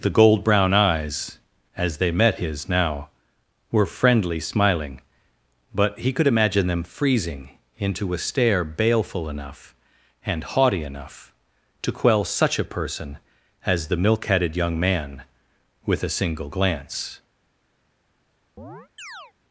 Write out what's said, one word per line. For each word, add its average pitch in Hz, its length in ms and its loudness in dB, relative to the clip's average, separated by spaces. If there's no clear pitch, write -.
The 104 80 0
gold 110 340 8
brown 98 300 4
eyes, 82 640 0
as 87 200 -2
they 90 120 0
met 98 300 2
his 78 280 -6
now, 82 420 0
were 107 140 4
friendly 95 540 2
smiling, 80 600 0
but 101 240 0
he 131 120 -2
could 147 140 0
imagine 110 400 2
them 87 180 0
freezing 85 680 -2
into 98 340 -2
a 90 60 -2
stare 107 460 0
baleful 98 640 0
enough 71 460 -12
and 82 180 -4
haughty 120 400 0
enough 69 520 -12
to - 80 -2
quell 110 320 2
such - 340 -2
a 101 60 -2
person 73 560 -8
as 85 240 -2
the 87 80 0
milk 104 280 2
hatted 87 300 0
young 85 240 0
man 78 440 -2
with 92 200 0
a 85 40 -4
single 80 400 -4
glance. 82 720 -4